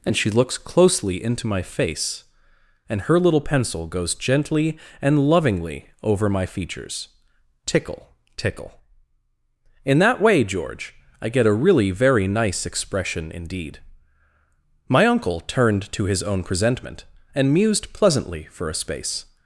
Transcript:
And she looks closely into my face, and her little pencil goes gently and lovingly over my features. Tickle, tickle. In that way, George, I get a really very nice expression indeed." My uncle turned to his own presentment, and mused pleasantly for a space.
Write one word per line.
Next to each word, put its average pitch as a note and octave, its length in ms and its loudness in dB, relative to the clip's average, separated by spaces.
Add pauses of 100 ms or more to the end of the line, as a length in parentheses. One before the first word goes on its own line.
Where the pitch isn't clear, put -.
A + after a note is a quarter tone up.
And A2 120 0
she - 120 0
looks A#2 280 0
closely E3+ 640 2
into A#2 240 -4
my G2+ 140 -2
face, - 600 -6 (680)
and G#2+ 120 -4
her E3 180 2
little E3+ 220 4
pencil A#2 460 -2
goes F2 280 -4
gently D3+ 600 0 (240)
and C#3+ 280 2
lovingly F#2 640 0 (100)
over G#2+ 260 0
my G2 180 0
features. - 640 -10 (560)
Tickle, - 440 -4 (260)
tickle. - 440 -6 (1040)
In C#3 140 4
that A3 220 4
way, F#3+ 220 6
George, F2+ 520 -6 (260)
I A#2 80 -4
get A#2+ 160 2
a G#2+ 80 6
really A#2+ 380 4
very G#2+ 360 2
nice G2+ 380 0
expression F2 680 -6
indeed." E2+ 480 -10 (1080)
My C#3 180 4
uncle A3+ 340 0
turned G#2 540 0
to G#2 120 -2
his F#2 160 -2
own F#2+ 220 -2
presentment, G2 640 -4 (280)
and C3+ 200 2
mused G#3 400 0
pleasantly A#2 520 0
for - 220 -8
a D#2+ 80 -4
space. - 500 -8 (200)